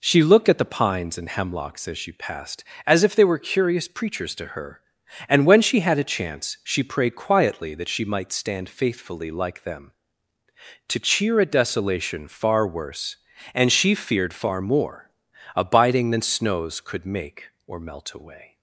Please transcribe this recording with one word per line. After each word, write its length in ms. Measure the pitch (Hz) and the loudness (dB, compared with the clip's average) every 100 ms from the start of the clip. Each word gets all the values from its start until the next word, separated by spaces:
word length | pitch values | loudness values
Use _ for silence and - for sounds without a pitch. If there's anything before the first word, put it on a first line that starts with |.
She 200 | - 175 | 4 4
looked 260 | 156 220 220 | 8 6 6
at 80 | - | 2
the 80 | |
pines 540 | 127 - 110 92 85 85 | 0 0 0 0 -4 -6
and 100 | 85 | -6
hemlocks 580 | - 90 87 73 - - | -4 -4 -6 -8 -10 -10
as 80 | |
she 160 | 80 - | -10 -12
passed, 520 | - - 76 - - - - - | -12 -12 -10 -12 -14 -16 -10 2
as 160 | 165 | 4
if 120 | 202 | 4
they 80 | - | 4
were 140 | 196 160 | 4 4
curious 500 | - 190 180 175 - | -2 0 0 0 -4
preachers 460 | - 220 - 82 | -8 -8 -6 -8
to 140 | - 80 | -8 -10
her; 340 | - 71 - _ _ _ - - | -10 -12 -16 _ _ _ -20 2
and 160 | 143 | 4
when 160 | 143 214 | 8 6
she 200 | 220 240 | 6 0
had 180 | 170 147 | 2 0
a 120 | 139 | -2
chance 460 | - 87 76 - - | -4 -6 -6 -10 -10
she 180 | - - | -4 -4
prayed 360 | 131 - 123 | -2 -2 -2
quietly 600 | - - 196 123 - 80 | -4 2 4 4 0 -10
that 140 | 78 - | -8 -8
she 160 | - | -4
might 260 | 104 101 92 | -2 -4 -4
stand 380 | - - 98 95 | -6 -4 -6 -8
faithfully 600 | - 127 113 - 85 80 | -2 -4 -4 -12 -10 -8
like 360 | 80 90 - | -4 -6 -6
them 260 | 92 76 69 _ _ _ _ _ _ _ - - - | -12 -12 -16 _ _ _ _ _ _ _ -20 -20 -8
to 140 | - | -4
cheer 400 | - - 208 226 | -2 0 2 2
a 40 | |
desolation 840 | 170 139 117 120 98 92 - 82 76 | 4 2 2 0 -2 -2 -4 -10 -12
far 360 | - 110 110 | -4 0 2
worse 520 | 104 82 73 - - - _ - - | 0 -4 -8 -8 -10 -12 _ -20 -10
and 200 | 123 123 | 0 2
she 220 | - 190 | 4 2
feared 380 | 208 - 101 90 | 0 0 -2 -2
far 280 | - 107 92 | -4 -4 -4
more 480 | 98 143 87 - - _ _ - - | 0 0 -2 -8 -20 _ _ -20 -6
abiding 560 | - 95 117 123 127 117 | -4 4 6 6 2 0
than 100 | 113 | 0
snows 580 | - - 113 90 82 - | -2 0 0 -2 -4 -8
could 260 | - 92 | -10 -10
make 440 | 92 98 73 - - _ - | -6 -8 -8 -14 -20 _ -16
or 120 | 90 | -12
melt 340 | 82 71 - | -12 -14 -16
away. 420 | - 78 69 - _ | -18 -20 -20 -20 _